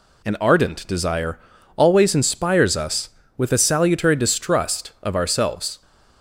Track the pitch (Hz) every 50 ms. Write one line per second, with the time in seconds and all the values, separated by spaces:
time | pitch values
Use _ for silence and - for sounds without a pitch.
0 | _ _ _ _ _ - 104 - 104 113 160 175 117 90 82 - - - 95 87
1 | 82 85 82 82 82 82 82 - _ _ _ _ _ _ _ - 147 170 180 196
2 | 202 196 - 151 127 - - - 175 175 190 180 139 - 87 82 76 78 - -
3 | - - _ _ _ _ _ - 127 - 135 120 - - 156 151 170 175 170 165
4 | - 165 156 135 120 110 - - - - 175 117 82 - - - - - _ _
5 | - 104 90 90 87 85 - - 113 76 58 - - - - - _ _ _ _
6 | _ _ _ _